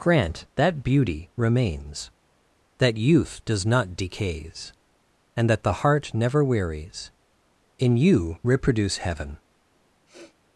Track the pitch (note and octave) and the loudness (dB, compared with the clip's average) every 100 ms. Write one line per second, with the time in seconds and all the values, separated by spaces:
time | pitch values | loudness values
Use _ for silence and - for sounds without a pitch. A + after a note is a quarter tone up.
0 | E3+ E3 F2 - - - D#3+ D3+ B2 C#3 | 4 2 2 -6 -8 0 0 0 2 2
1 | B2+ D#2 F2 - A#2 A#2+ A2+ D2 C#2+ D2 | 2 -2 -8 -2 2 2 0 -4 -10 -14
2 | - _ _ _ _ _ _ _ C3 A2 | -14 _ _ _ _ _ _ _ 0 2
3 | A#2+ E3 - - - G#2+ G2+ B2 F#2+ F2 | 4 4 2 -8 -4 -2 2 0 0 -6
4 | F#2+ - G2 D#2+ D#2 - - _ _ _ | -8 -4 -6 -6 -12 -16 -18 _ _ _
5 | _ _ _ - A#2 A2 B2 - D3 D3 | _ _ _ -2 2 2 0 0 2 0
6 | - A2 A#2+ D3 C#3 A#2 F2 D#2 E2+ - | -2 -2 0 0 2 0 -2 -6 -10 -16
7 | - _ _ _ _ _ _ _ B2 A#2+ | -18 _ _ _ _ _ _ _ 2 4
8 | F3 D3 E2 E2+ A#2 C3+ - A2 G2 - | 4 4 0 -4 0 2 2 0 -2 -2
9 | F#2 E2 D2 D2 _ _ _ _ _ _ | -6 -6 -8 -12 _ _ _ _ _ _
10 | _ F4+ E4 _ _ | _ -20 -20 _ _